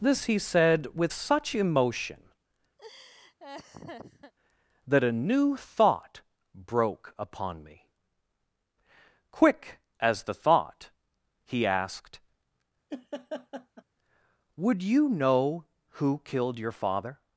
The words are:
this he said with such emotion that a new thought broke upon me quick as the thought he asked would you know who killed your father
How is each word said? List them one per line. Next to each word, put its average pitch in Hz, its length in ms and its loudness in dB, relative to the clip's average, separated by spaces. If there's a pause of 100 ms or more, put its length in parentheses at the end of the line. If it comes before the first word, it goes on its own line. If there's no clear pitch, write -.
this 262 240 0
he 220 140 2
said 165 600 2
with 165 160 0
such - 440 -2
emotion 139 720 0 (2500)
that 131 160 4
a 120 80 0
new 254 460 -2
thought - 640 0 (340)
broke 107 640 -2
upon 90 460 -10
me 76 240 -20 (1400)
quick - 480 2 (200)
as 113 240 2
the 104 100 -6
thought - 560 0 (560)
he 120 200 -2
asked 95 540 -4 (2250)
would 190 240 0
you 254 260 2
know 143 580 0 (320)
who 143 280 0
killed 123 320 -4
your 113 140 -6
father 101 480 -6 (180)